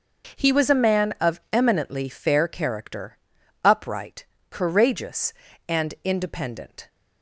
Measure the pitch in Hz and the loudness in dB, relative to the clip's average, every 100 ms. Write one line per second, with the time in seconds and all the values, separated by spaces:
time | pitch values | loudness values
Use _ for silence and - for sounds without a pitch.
0 | _ _ - - 269 269 277 269 233 214 | _ _ -20 0 2 4 2 2 4 2
1 | 208 - 170 170 _ 233 254 185 - 135 | 0 0 -2 -2 _ 0 2 0 -2 -6
2 | 135 - - 147 170 - 147 107 - 104 | -8 -4 0 2 0 -2 -4 -4 -8 -12
3 | 101 _ _ _ _ _ 196 214 - 104 | -12 _ _ _ _ _ 4 4 0 -6
4 | 104 - - _ _ - 175 180 254 196 | -8 -16 -20 _ _ -4 0 4 4 2
5 | 92 - - - - - - 165 156 - | -8 -8 -8 -10 -20 -20 -4 -2 -2 -6
6 | 185 185 175 - 131 113 71 - - _ | -4 -4 -4 -6 -8 -8 -14 -18 -20 _
7 | _ _ | _ _